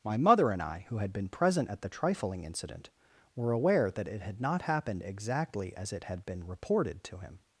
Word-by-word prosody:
My 105 0 -2
Mother 215 - +8
and 95 -4 -2
I, 80 +4 -6
who 115 - -4
had 100 -3 -3
been 100 -2 -4
present 175 - +3
at 100 - -8
the 100 - -6
trifling 95 - -1
incident, 80 +1 -8 0.5
were 120 -1 0
aware 170 - +5
that 105 +2 -5
it 110 0 -7
had 105 +2 -9
not 175 +7 0
happened 135 - -1
exactly 100 - -4
as 100 +3 -7
it 100 - -8
had 90 +1 -8
been 90 -2 -9
reported 95 - -1
to 90 - -12
him. 95 0 -15
105 Hz, 215 wpm, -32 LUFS, 95-135 Hz, 0.5 s, Mother